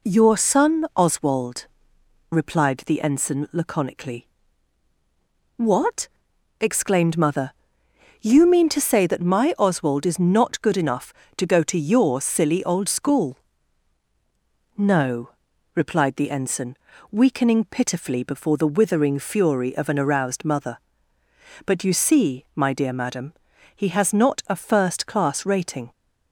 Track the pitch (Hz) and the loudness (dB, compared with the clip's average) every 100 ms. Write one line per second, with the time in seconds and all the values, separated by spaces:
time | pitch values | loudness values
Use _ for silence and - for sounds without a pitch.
0 | 220 196 220 214 - 277 302 320 311 - | 0 4 4 4 2 2 2 2 -2 0
1 | 170 - 147 135 123 123 - _ _ _ | 0 0 -2 -2 -4 -12 -18 _ _ _
2 | _ _ _ 165 - 170 143 131 - 151 | _ _ _ -4 -2 0 0 -2 -4 -2
3 | 151 139 - 143 147 165 160 165 131 - | -2 -2 -4 -4 -4 -6 -4 -4 -6 -8
4 | 135 120 _ _ _ _ _ _ _ _ | -12 -12 _ _ _ _ _ _ _ _
5 | _ _ _ _ _ - 226 196 392 - | _ _ _ _ _ -4 2 2 2 -4
6 | - _ _ _ _ _ 220 - - 185 | -14 _ _ _ _ _ -4 -2 0 2
7 | 170 160 151 143 131 _ _ _ _ _ | 2 2 0 0 -6 _ _ _ _ _
8 | _ _ 214 269 349 349 320 294 - 220 | _ _ 4 6 8 6 4 0 0 2
9 | 175 - 175 190 285 - 196 175 151 143 | 2 0 0 2 0 2 0 0 -2 -2
10 | 175 160 175 202 240 - 226 196 151 123 | -2 0 2 4 2 0 -2 0 -2 -4
11 | - _ _ - 175 180 156 175 147 240 | -8 _ _ -6 2 2 2 -4 2 2
12 | 175 127 - - 151 175 - 180 202 - | 2 0 -2 0 0 0 0 -2 -2 -4
13 | 285 285 147 127 _ _ _ _ _ _ | 0 0 0 -6 _ _ _ _ _ _
14 | _ _ _ _ _ _ _ - 202 180 | _ _ _ _ _ _ _ -2 2 2
15 | 135 120 120 _ _ _ _ - 160 175 | 2 -4 -10 _ _ _ _ -4 0 0
16 | 139 131 147 143 131 - 123 127 _ - | 0 0 -4 -4 -6 -6 -8 -12 _ -20
17 | - 208 254 - 233 226 208 - 247 180 | -8 2 2 2 2 2 0 -4 -2 -4
18 | - 123 123 139 165 151 156 151 220 165 | -4 -6 -6 -6 -2 0 2 2 2 2
19 | 147 139 - 214 175 135 123 - - 143 | 0 -2 -4 0 0 0 -4 -4 -4 -2
20 | 139 139 131 123 156 147 127 113 _ _ | 0 0 -2 -6 -4 -4 -4 -12 _ _
21 | _ _ _ _ - - - 185 190 175 | _ _ _ _ -20 -14 -6 -2 -2 -2
22 | - 311 175 127 _ - 139 135 135 127 | 2 2 2 -2 _ -2 -2 0 -4 -4
23 | 123 127 139 _ _ _ - _ 196 185 | -6 -8 -12 _ _ _ -20 _ -2 0
24 | 202 208 254 - - 190 - 214 185 - | 0 2 2 0 -6 -8 0 0 0 -4
25 | - 208 156 - 185 196 175 135 117 _ | -6 -2 -2 -2 -2 -4 -4 -10 -14 _
26 | _ _ _ | _ _ _